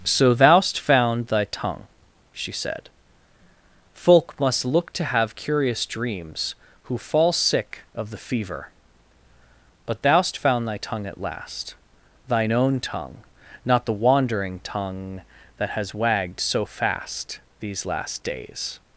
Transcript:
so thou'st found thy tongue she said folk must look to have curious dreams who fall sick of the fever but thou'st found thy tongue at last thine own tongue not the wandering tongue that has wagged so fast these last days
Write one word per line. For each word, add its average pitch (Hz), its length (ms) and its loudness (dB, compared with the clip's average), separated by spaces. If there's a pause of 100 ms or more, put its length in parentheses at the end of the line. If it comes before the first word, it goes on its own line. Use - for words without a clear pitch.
so 127 300 4
thou'st 147 460 6
found 120 480 2
thy 104 180 0
tongue - 400 -6 (480)
she - 180 -10
said - 380 -8 (1040)
folk - 460 6
must 131 260 0
look 147 280 0
to - 100 -4
have 117 340 0
curious 143 500 -2
dreams 95 720 -6 (280)
who 127 140 -4
fall 160 360 2
sick - 500 -2 (120)
of 110 160 -6
the 104 60 -8
fever 92 540 -6 (1120)
but - 180 -6
thou'st 160 340 4
found 120 320 0
thy 107 80 -4
tongue 104 320 -6
at - 120 -10
last - 540 -10 (540)
thine 113 240 0
own 127 280 2
tongue 78 440 -10 (420)
not 123 200 2
the 113 80 -2
wandering 110 680 2
tongue 95 640 -8 (320)
that 104 160 -4
has 104 240 -6
wagged 104 440 0
so 110 240 -2
fast - 760 -6 (200)
these 101 240 -8
last - 380 -6
days - 580 -10 (160)